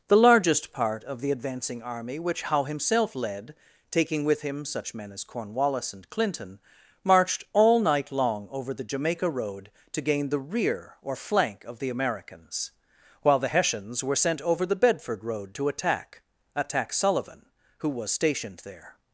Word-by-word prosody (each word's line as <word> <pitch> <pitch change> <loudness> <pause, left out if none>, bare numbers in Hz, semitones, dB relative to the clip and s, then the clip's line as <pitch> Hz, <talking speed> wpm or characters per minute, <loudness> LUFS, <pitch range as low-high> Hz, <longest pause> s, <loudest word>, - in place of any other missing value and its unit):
The 205 - +8
largest 225 -9 +7
part 110 0 -2
of 135 -4 -8
the 140 0 0
advancing 125 -2 -4
army 120 +4 -7
which 170 0 -3
Howe 145 -2 +1
himself 200 +10 +1
led, 115 +2 -6 0.4
taking 160 -3 +1
with 150 0 +2
him 145 0 -5
such 145 - -5
men 105 -3 -10
as 100 - -6
Cornwallis 125 +3 -2
and 95 -1 -18
Clinton, 175 - -3 0.4
marched 185 -1 +5
all 225 +3 +7
night 145 -8 +1
long 120 -7 -1
over 135 0 -5
the 130 - -8
Jamaica 165 +7 -1
road 105 -8 -6 0.2
to 155 - -3
gain 145 -2 0
the 145 +1 0
rear 235 - -2
or - - -5
flank 185 - 0
of 120 -1 -12
the 135 - -3
Americans, 115 -11 -4 0.5
while 145 -2 +6
the 135 - -1
Hessians 125 - +1
were 140 +1 -1
sent 165 -3 +3
over 170 +2 +1
the 200 +2 0
Bedford 215 - +2
road 105 -4 -6
to 140 +5 -1
attack 145 - -2 0.3
attack - - -1
Sullivan, - - 0 0.3
who 155 - -2
was 120 -8 -3
stationed 110 - 0
there. - - -16
140 Hz, 170 wpm, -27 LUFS, 115-165 Hz, 0.5 s, The